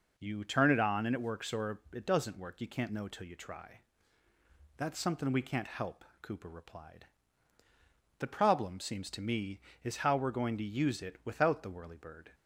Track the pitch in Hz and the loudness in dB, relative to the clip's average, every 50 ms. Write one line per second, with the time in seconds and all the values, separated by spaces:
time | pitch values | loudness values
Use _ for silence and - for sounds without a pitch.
0 | _ _ _ _ 98 104 107 104 101 - - 135 135 147 143 113 110 104 101 101 | _ _ _ _ -6 -6 -6 -6 -6 2 4 6 8 8 8 6 6 4 2 2
1 | 110 117 127 123 117 117 110 101 - - - 110 107 107 107 - _ - - 123 | 2 0 0 0 0 -4 -4 -4 -6 -4 -2 -2 -2 -2 -4 -8 _ -12 -12 -8
2 | 107 - 190 165 127 110 90 98 92 - - - 120 - - - 120 - 107 104 | 0 2 2 2 2 0 -8 -8 -10 -10 -6 -8 -8 -4 -2 -4 -2 -2 -2 -4
3 | 101 98 - - 95 87 85 - - - 85 78 82 - 107 107 _ _ _ _ | -4 -6 -8 -10 -12 -12 -12 -14 -12 -12 -10 -12 -12 -16 -20 -20 _ _ _ _
4 | _ _ _ _ _ _ _ _ _ _ - _ - - _ - 139 160 - - | _ _ _ _ _ _ _ _ _ _ -20 _ -20 -20 _ -6 -6 -6 -4 -2
5 | - 180 165 - 147 135 127 131 127 - - 123 107 - - - 113 87 - _ | 0 0 0 2 0 2 2 2 2 2 -2 -2 -2 -4 -4 -4 -4 -4 -4 _
6 | - - _ _ - - 107 92 - 85 82 82 - - - 85 78 78 85 - | -20 -20 _ _ -8 -8 -8 -8 -8 -12 -12 -14 -16 -14 -16 -16 -16 -16 -18 -20
7 | - _ _ _ _ _ _ _ _ _ _ _ _ _ _ _ _ _ _ _ | -20 _ _ _ _ _ _ _ _ _ _ _ _ _ _ _ _ _ _ _
8 | _ _ _ _ - - - - 208 214 185 147 110 90 90 95 - - 113 98 | _ _ _ _ -6 -6 2 4 6 6 6 6 2 -6 -6 -8 -8 -6 -6 -6
9 | 92 - - - 101 113 117 113 101 98 98 - _ - - _ - 123 117 - | -6 -8 -8 -6 -2 0 0 0 -2 -4 -8 -12 _ -20 -20 _ -8 -8 -6 2
10 | - 147 143 135 131 131 110 123 120 117 113 107 107 101 104 127 151 143 117 - | 4 4 4 4 2 0 0 0 0 0 0 -2 -2 -2 0 2 2 2 2 0
11 | - 92 - - _ 117 - - 156 165 156 160 - 101 90 87 82 82 85 82 | -6 -10 -10 -8 _ -10 2 4 4 4 4 0 -4 -10 -10 -10 -12 -12 -14 -14
12 | - 82 80 80 80 - - _ _ | -14 -16 -16 -16 -18 -20 -20 _ _